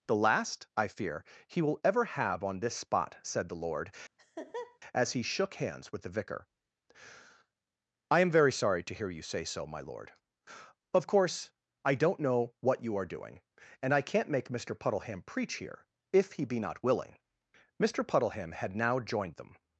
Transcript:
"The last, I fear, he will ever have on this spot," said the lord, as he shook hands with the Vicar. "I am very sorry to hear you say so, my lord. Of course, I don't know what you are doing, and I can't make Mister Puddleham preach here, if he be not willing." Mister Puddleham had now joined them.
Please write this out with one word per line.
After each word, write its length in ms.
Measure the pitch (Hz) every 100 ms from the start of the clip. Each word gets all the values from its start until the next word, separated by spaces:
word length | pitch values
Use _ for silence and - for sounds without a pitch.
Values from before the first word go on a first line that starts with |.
| -
"The 80 |
last, 500 | 104 107 147 226 - -
I 120 | - 107
fear, 360 | - 92 76 - - _
he 140 | 180
will 180 | 151 -
ever 220 | 185 220
have 380 | 226 143 107 92
on 160 | 98 95
this 160 | 117
spot," 420 | - - 98 - -
said 280 | - 123 90
the 60 |
lord, 400 | 87 82 76 85 - - _ _ - - 466 480 _ -
as 180 | 220 123
he 100 | 123
shook 320 | 110 - 190
hands 360 | - 117 65 -
with 120 | -
the 80 | -
Vicar. 380 | 101 - - - _ _ _ _ - - - - - _ _ _ _ _ _ _
"I 100 | 160
am 100 | 180
very 220 | 160 143
sorry 320 | - 110 90
to 100 | -
hear 140 | 92 101
you 140 | 82
say 240 | - - 80
so, 200 | - 76
my 140 | 76
lord. 320 | 67 58 - _ _ _ - - - _ _
Of 140 | 185 -
course, 460 | 202 180 - - _ _ _
I 120 | 139
don't 260 | 135 156 170
know 340 | 143 123 120 _
what 240 | 135 127
you 140 | 117 101
are 80 | 90
doing, 340 | 80 53 62 _ _ - -
and 120 | 135
I 80 | 143
can't 260 | 139 208 -
make 220 | 139 -
Mister 240 | 120 -
Puddleham 480 | 113 127 101 - 95
preach 320 | - - 247
here, 320 | - - - _ _ _
if 220 | 190 196
he 100 | -
be 160 | 131 120
not 240 | 95 76
willing." 360 | 123 110 - - _ _ _ _ _ _
Mister 260 | 214 -
Puddleham 480 | 240 147 110 107 85
had 240 | 82 110 98
now 240 | 117 131
joined 360 | 110 110 92 71
them. 200 | 65 - _